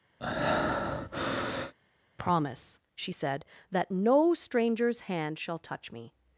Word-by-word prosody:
"'Promise,' 150 -7 +1 0.2
she 185 - -3
said, 140 -4 -2 0.3
'that 185 0 0
no 275 - +6
stranger's 235 -3 +1
hand 155 -4 -3
shall 165 0 -4
touch - - -10
me. 115 0 -14
185 Hz, 95 wpm, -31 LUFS, 155-235 Hz, 0.3 s, no